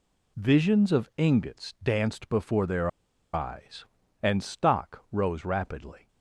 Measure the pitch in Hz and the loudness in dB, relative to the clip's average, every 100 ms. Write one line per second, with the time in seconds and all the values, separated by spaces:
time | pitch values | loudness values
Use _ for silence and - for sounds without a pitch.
0 | _ _ _ - 104 147 170 214 202 147 | _ _ _ -6 4 4 4 4 4 2
1 | 110 - 160 127 76 - - - - 107 | 0 0 4 4 0 -12 -20 -6 -2 0
2 | 110 - - 110 - 110 92 90 95 _ | 0 -4 -4 -4 0 0 0 0 -2 _
3 | _ _ _ 80 69 - _ - - _ | _ _ _ -6 -6 -10 _ -20 -20 _
4 | _ _ 104 101 - - 165 101 - - | _ _ -2 -2 -4 -2 0 0 -4 -20
5 | _ 101 98 82 90 95 92 - 78 - | _ -2 -2 -4 -4 -4 -4 -12 -16 -20
6 | _ _ | _ _